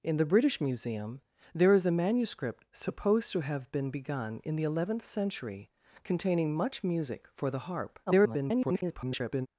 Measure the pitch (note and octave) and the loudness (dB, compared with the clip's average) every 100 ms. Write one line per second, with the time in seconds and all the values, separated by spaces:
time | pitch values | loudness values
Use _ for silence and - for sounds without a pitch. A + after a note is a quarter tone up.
0 | D#3+ D#3 D3+ G3 C#4 - C#3+ B2 A#2+ G#2+ | -2 0 4 4 4 0 -2 -2 -4 -4
1 | G#2+ C3 _ _ - D#3+ F#3 G3+ F3 E3+ | -6 -10 _ _ -12 4 6 6 4 2
2 | F3+ B3 A3+ - B2 - _ - - - | 2 2 0 -4 -6 -6 _ -8 -8 -2
3 | - A3 A3 F3+ C#3 C#3+ B2+ D3 C#3 C#3 | 2 2 2 -4 -2 -6 -4 -4 -2 -4
4 | B2+ C#3 A2 A2 - D#3 D#3 D#3+ F3 A3+ | -4 -4 -4 -6 -4 -2 -2 -2 -2 -4
5 | - - G3+ - A#2 G2 G#2 _ _ - | -4 -4 -2 -4 -8 -10 -14 _ _ -20
6 | - F3+ F#3+ F3 D#3 D#3 A#3 - F#3 E3+ | -4 0 2 2 2 0 -2 -2 -2 -2
7 | C#3 - - - C3+ B2+ D3+ E3+ G#2 - | -2 -6 -10 -4 -4 -2 -6 -6 -6 -8
8 | - F#3 G#3 D3 C#3 B3 B3+ F#3 F3+ - | 2 6 6 2 0 0 0 0 -2 -4
9 | B2+ B2+ A#2+ C3+ B2+ | -6 -4 -2 -2 -4